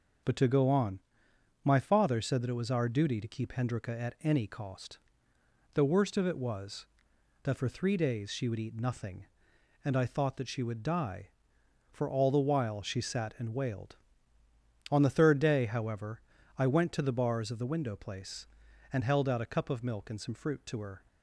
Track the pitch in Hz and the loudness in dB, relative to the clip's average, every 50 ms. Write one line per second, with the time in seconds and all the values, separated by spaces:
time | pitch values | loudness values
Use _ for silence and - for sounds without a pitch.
0 | _ _ _ _ _ - 127 - 139 120 131 139 131 127 139 139 120 101 95 98 | _ _ _ _ _ -2 2 2 2 4 4 4 4 6 4 4 2 0 -4 -8
1 | _ _ _ _ _ _ _ _ _ _ _ _ _ 143 139 131 - - 196 214 | _ _ _ _ _ _ _ _ _ _ _ _ _ 4 4 4 4 4 4 4
2 | 208 143 120 113 - - 143 127 120 120 123 120 117 107 131 120 120 120 113 139 | 4 4 2 0 0 0 -2 0 0 -2 -4 -4 -2 0 0 0 0 0 2 0
3 | 160 156 123 107 98 110 - - 123 - - - 127 117 117 113 - - 117 117 | 0 2 0 -4 -4 -8 -6 -6 -6 -6 -2 -4 -2 -2 -2 -4 -6 -6 -8 -6
4 | 120 120 - _ - 156 151 139 107 98 - - 107 98 92 - - - - _ | -6 -8 -8 _ 0 2 2 2 0 -4 -8 -10 -10 -10 -12 -14 -16 -20 -20 _
5 | _ _ _ _ _ _ _ _ _ _ _ _ _ _ _ 156 143 139 170 196 | _ _ _ _ _ _ _ _ _ _ _ _ _ _ _ 2 2 4 4 2
6 | 208 - - 208 185 180 156 143 123 120 107 95 98 98 - - - _ _ _ | 2 2 0 0 0 0 -2 -2 -4 -4 -4 -6 -8 -10 -12 -16 -16 _ _ _
7 | _ _ _ _ _ _ _ _ _ 139 127 - 135 120 - - - 190 202 180 | _ _ _ _ _ _ _ _ _ -4 -2 0 -2 -4 -2 0 0 0 2 2
8 | 165 135 120 107 101 101 - - 131 120 113 110 113 113 113 113 120 127 117 - | 0 0 0 -2 -6 -8 -6 -4 -2 -2 -2 -2 -4 -6 -6 -2 -2 -2 -4 -4
9 | - 101 90 95 95 _ _ _ _ _ _ _ _ _ _ _ _ 147 131 135 | -10 -10 -10 -12 -16 _ _ _ _ _ _ _ _ _ _ _ _ 0 2 2
10 | 127 120 - - 139 135 - - 131 - - - 123 117 117 113 110 151 165 180 | 0 0 0 0 -2 -2 -2 -4 -8 -6 -4 -4 -4 -4 -4 -6 -4 -4 -2 -2
11 | 151 101 92 92 101 - _ _ _ _ _ _ _ _ _ _ _ _ - - | -2 -4 -6 -10 -14 -18 _ _ _ _ _ _ _ _ _ _ _ _ -4 -4
12 | 147 - - 135 135 135 135 147 139 139 147 139 123 110 107 104 98 - - 123 | -4 0 2 4 4 6 6 4 4 4 2 2 2 0 -2 -6 -6 -4 -4 -2
13 | 110 - - 123 110 107 - - 120 113 110 131 139 123 101 95 95 - - _ | -4 -2 -4 -4 -4 -4 -6 -8 -8 -4 -4 -2 -4 -4 -4 -8 -12 -16 -18 _
14 | _ _ _ _ _ _ _ _ _ _ _ _ _ _ _ _ _ - 147 147 | _ _ _ _ _ _ _ _ _ _ _ _ _ _ _ _ _ 0 4 4
15 | 143 135 - - 160 156 151 135 156 156 147 135 123 107 117 120 110 110 110 101 | 4 4 6 6 8 8 8 6 4 4 4 4 2 0 -2 -4 -4 -4 -6 -6
16 | 104 107 113 - _ _ _ _ _ _ - - 135 135 143 165 175 165 - - | -8 -10 -10 -12 _ _ _ _ _ _ -2 0 2 4 4 4 2 2 0 0
17 | 147 135 120 123 127 120 117 117 110 104 120 107 123 123 160 165 151 117 101 - | 0 0 2 2 2 2 2 0 -2 -6 -4 -4 -4 -2 -2 -2 -2 -4 -6 -8
18 | - 117 98 95 95 - - - - - - - - - - - - - - 131 | -8 -10 -10 -10 -10 -12 -14 -14 -16 -18 -20 -20 -20 -20 -20 -20 -14 -2 -2 0
19 | 104 123 143 143 135 135 123 117 117 - - 165 - - 143 113 120 123 113 101 | 2 2 2 2 2 2 0 0 -2 -2 -2 -4 -2 -2 -4 -4 -2 -6 -6 -6
20 | - - 110 104 - - 113 - - 156 139 - _ - - 110 104 101 95 - | -8 -8 -10 -8 -6 -8 -8 -4 -4 -4 -4 -4 _ -8 -8 -8 -8 -8 -12 -14
21 | _ _ _ _ | _ _ _ _